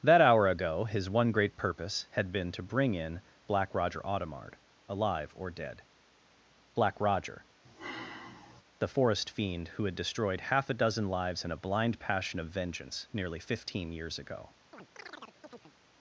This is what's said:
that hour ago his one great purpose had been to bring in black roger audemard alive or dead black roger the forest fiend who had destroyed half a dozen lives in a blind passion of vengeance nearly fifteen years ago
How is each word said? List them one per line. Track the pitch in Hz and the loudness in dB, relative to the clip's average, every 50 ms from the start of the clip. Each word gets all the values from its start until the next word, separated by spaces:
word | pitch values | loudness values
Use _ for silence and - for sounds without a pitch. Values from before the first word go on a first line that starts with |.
| - | 8
that | 139 165 170 | 8 10 10
hour | 156 127 117 110 101 | 10 10 10 8 8
ago | 95 92 85 90 82 80 85 110 | 6 4 2 0 0 0 0 -2
his | 107 101 104 90 95 | 0 0 -2 -2 2
one | 98 117 120 117 | 4 4 4 6
great | 101 107 104 101 - | 4 4 2 2 2
purpose | - - 98 85 - 85 98 - - - - | -2 -2 -2 -2 -2 -6 -6 -6 -6 -8 -4
had | - - 101 92 | -2 -2 -2 0
been | 90 101 90 87 - | -2 -2 -2 -2 -4
to | - 92 | -8 -8
bring | 95 - 131 139 131 101 | -2 0 2 2 2 0
in | 82 80 80 82 98 - - - _ _ | -2 -4 -6 -8 -10 -10 -16 -20 _ _
black | - 104 98 98 - - | 0 0 0 0 2 0
roger | 98 87 87 - - - | 0 0 0 -2 -4 -4
audemard | 95 101 98 90 80 69 65 52 - - - _ _ _ _ _ - | -2 -2 -2 -2 -6 -8 -12 -12 -16 -18 -20 _ _ _ _ _ -8
alive | 101 98 107 104 90 78 76 76 - | -2 0 0 0 0 -2 -4 -8 -10
or | - 92 90 | -10 -10 -8
dead | 85 - 76 65 58 - - _ _ _ _ _ _ _ _ _ _ _ _ _ _ _ _ _ _ | -8 -8 -10 -10 -10 -14 -20 _ _ _ _ _ _ _ _ _ _ _ _ _ _ _ _ _ _
black | 117 113 98 - - | 0 0 0 2 2
roger | 104 104 98 90 - - 52 - - _ _ _ _ - - - - - - - - - - - - - - - - - - - _ _ _ _ | 2 2 2 2 -2 -6 -14 -14 -20 _ _ _ _ -20 -20 -14 -12 -12 -10 -10 -12 -12 -14 -14 -16 -16 -18 -20 -20 -20 -20 -20 _ _ _ _
the | 107 | -4
forest | 95 - 139 131 120 101 - - - | 0 2 4 4 4 4 2 -2 -6
fiend | - - 107 95 90 87 85 - | -4 -4 -2 -2 -2 -4 -6 -8
who | - - 107 | -4 -4 -4
had | 98 87 | -2 -2
destroyed | 85 85 - - - 110 98 92 92 - - | -4 -6 -4 -2 -2 0 0 0 -2 -2 0
half | 135 135 135 | 0 0 0
a | - 131 | -2 -2
dozen | 113 120 113 104 113 104 | 0 2 0 2 0 -2
lives | 95 92 90 90 90 87 - - | 0 0 0 -2 -2 -4 -4 -4
in | 87 | -6
a | 80 | -6
blind | 78 - 95 98 107 113 117 110 | -6 -4 -2 0 2 2 0 0
passion | - - - 101 95 92 - - 92 | -2 -2 -2 -2 -2 -2 -4 -6 -6
of | 82 82 | -6 -4
vengeance | 90 95 90 90 - - - 65 - - - - - | -4 -4 -4 -4 -6 -8 -10 -10 -12 -12 -12 -8 -6
nearly | 104 92 87 82 85 | -6 -4 -4 -6 -8
fifteen | - - 120 - - - - 104 87 82 | -4 -6 -6 -6 -6 -8 -6 -6 -6 -6
years | 85 80 82 80 - | -8 -8 -8 -8 -8
ago | - 69 - - - - - - _ _ _ - 233 185 _ _ - - 349 339 285 247 220 - _ - 294 - 214 _ 156 135 _ _ _ _ _ | -10 -10 -10 -12 -12 -12 -16 -20 _ _ _ -20 -20 -20 _ _ -20 -18 -16 -16 -16 -18 -20 -20 _ -20 -20 -20 -20 _ -20 _ _ _ _ _ _